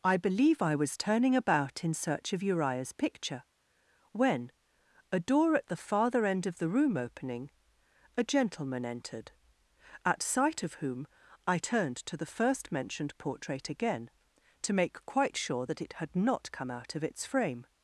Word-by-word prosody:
I 185 0 +6
believe 210 - +4
I 155 -3 +3
was 145 -1 0
turning 235 +6 +4
about 145 - +2
in 165 -1 +1
search 155 +2 -2
of 190 - -1
Uriah's 140 -10 0
picture, 300 - -4 0.7
when, 210 - +2 0.6
a 185 - +2
door 295 - +5
at 280 - +1
the 175 - -3
farther 225 +6 +2
end 190 -1 +1
of 180 -2 -4
the 165 - -1
room 265 - +4
opening, 125 +2 -7 0.7
a 245 - +4
gentleman 165 - 0
entered, 120 -1 -8 0.7
at - - +3
sight 290 +2 +2
of 165 -5 -6
whom 135 -1 -4 0.4
I 180 -1 +3
turned 170 - 0
to - - -7
the 165 -1 -7
first 255 +4 +1
mentioned 145 +3 -4
portrait 140 -1 -6
again, 150 - -2 0.5
to 210 - 0
make 180 -3 +1
quite 275 0 +1
sure 125 +1 -1
that 160 - -5
it - - -7
had 165 +1 -8
not 235 +7 +1
come 130 -4 -7
out 125 +6 -8
of 155 - -3
its - - -4
frame. 175 - -1
175 Hz, 170 wpm, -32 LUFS, -, 0.7 s, I